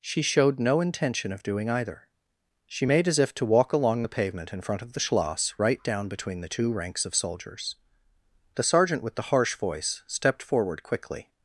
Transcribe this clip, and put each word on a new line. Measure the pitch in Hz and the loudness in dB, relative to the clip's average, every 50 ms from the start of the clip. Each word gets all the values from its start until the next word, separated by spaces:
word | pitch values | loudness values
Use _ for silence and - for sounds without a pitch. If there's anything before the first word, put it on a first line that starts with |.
She | - - - 170 147 | -8 -4 -2 -2 0
showed | - - 156 139 143 139 127 | 2 4 6 6 6 4 2
no | 117 120 139 160 | 2 2 2 2
intention | 175 175 170 - 160 131 113 - - 98 | 2 0 0 -2 -2 -2 -2 -2 -4 -4
of | 95 98 - | -6 -4 -4
doing | 101 101 104 107 117 | -4 -2 -2 0 0
either. | 117 123 120 107 - - _ _ _ _ _ _ _ _ _ _ _ _ _ | -2 -2 -2 -4 -10 -12 _ _ _ _ _ _ _ _ _ _ _ _ _
She | _ - - 135 | _ -2 0 2
made | 127 139 165 170 | 4 4 4 4
as | 180 156 143 | 2 4 2
if | 139 - - | 2 2 2
to | - 131 | -4 2
walk | 110 110 117 131 - - | 6 6 6 6 4 2
along | 151 139 113 113 120 | 2 2 2 2 2
the | 117 113 | -2 -2
pavement | - - 101 95 92 87 82 - - | -2 -2 -2 -2 -2 -6 -8 -8 -10
in | 92 | -8
front | - - 104 95 | -4 -4 -4 -4
of | 120 120 | -6 -8
the | 123 - | -6 -6
Schloss | - - 127 98 80 76 80 - - - - | -2 2 2 2 2 0 -2 -4 -4 -6 -2
right | - 107 110 123 - _ | 0 0 0 0 0 _
down | - 110 101 101 98 | -4 -4 -2 -4 -6
between | 101 - - - 92 90 | -8 -8 -6 -8 -6 -6
the | 87 85 | -8 -6
two | - - 117 117 113 | -4 -2 -2 -2 -2
ranks | 98 85 90 87 - - | -4 -6 -6 -6 -6 -6
of | 95 - | -2 -2
soldiers. | - - 90 85 90 - - - - - - - _ _ _ _ _ _ _ _ _ _ _ _ _ _ _ _ | -4 -2 -4 -8 -8 -12 -16 -14 -10 -10 -12 -12 _ _ _ _ _ _ _ _ _ _ _ _ _ _ _ _
The | - 120 | -2 0
sergeant | - - 170 185 175 170 - | 4 4 4 4 4 0 -4
with | 101 113 _ | -4 -6 _
the | - 120 - | -6 -2 2
harsh | 151 131 120 - - | 2 2 2 2 -2
voice | - - 92 76 78 - - - - _ | -4 -4 -4 -4 -4 -6 -8 -8 -8 _
stepped | - - - - 135 - - - | -12 -10 0 0 0 0 0 -6
forward | - 143 123 104 92 80 - _ | 0 0 2 2 0 -2 -8 _
quickly. | - - - - - - - 107 _ _ _ | -6 -6 -6 -4 -10 -12 -12 -12 _ _ _